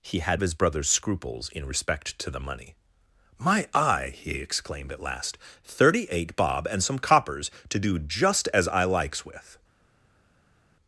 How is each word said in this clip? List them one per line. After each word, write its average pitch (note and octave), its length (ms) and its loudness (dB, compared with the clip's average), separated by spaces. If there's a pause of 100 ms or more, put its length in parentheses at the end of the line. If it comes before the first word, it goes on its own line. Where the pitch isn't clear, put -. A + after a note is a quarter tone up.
He - 180 -4
had D#2+ 220 0
of D2+ 60 -2
his F2 140 0
brother's D2+ 340 2
scruples B1+ 600 -2
in C#2+ 160 -10
respect - 540 -4
to - 120 -6
the C2 100 -8
money. C2 340 -10 (640)
"My D#3 360 0
eye!" D#2 400 2
he - 180 -8
exclaimed C#2 600 -6
at C#2 80 -10
last, C2 380 -8 (260)
"thirty F3 460 4
eight E2+ 260 -4
bob C#2+ 300 0
and G2 160 -2
some C3+ 160 -2
coppers D2 520 4 (200)
to G#2+ 80 -2
do G2 200 0
just G2+ 500 2
as F3 200 4
I F2+ 160 2
likes F2 400 0
with. - 340 -18 (1300)